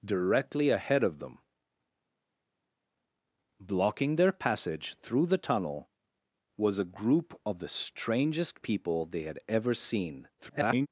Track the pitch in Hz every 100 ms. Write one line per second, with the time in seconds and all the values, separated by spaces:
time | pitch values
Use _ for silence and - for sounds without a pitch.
0 | 202 196 90 117 135 143 147 104 - 139
1 | 104 73 69 - _ _ _ _ _ _
2 | _ _ _ _ _ _ _ _ _ _
3 | _ _ _ _ _ _ 95 95 101 -
4 | 143 156 185 - 127 107 90 78 - -
5 | - 123 170 180 - 117 82 73 - _
6 | _ _ _ _ _ - 104 98 90 90
7 | 110 156 - - 107 90 85 - - -
8 | - 113 147 156 170 - - 101 - 82
9 | 80 85 78 69 - 110 120 117 - 110
10 | 85 67 - _ - - 208 240 285